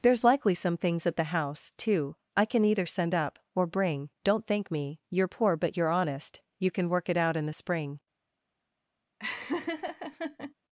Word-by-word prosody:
There's 245 -1 +6
likely 240 -6 +6
some 175 -1 0
things 170 -2 0
at 170 -1 +1
the 165 - +3
house, 150 -2 -2
too, 170 -11 +1 0.2
I 205 - +5
can 230 -1 +3
either 210 -3 +3
send 175 0 0
up, 155 -4 0 0.2
or 185 -1 +3
bring, 165 -5 -1 0.2
Don't 205 +2 +3
thank 205 -3 -1
me, 150 0 -4
you're 185 +1 +2
poor 195 -1 +2
but 165 - -1
you're 165 -2 +2
honest, 155 -5 -1 0.2
You 185 0 +3
can 180 0 -1
work 180 0 0
it 175 - +2
out 165 -1 +3
in 155 -1 -1
the 155 - -3
spring. 155 -4 -3
175 Hz, 170 wpm, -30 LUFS, 160-195 Hz, 0.2 s, There's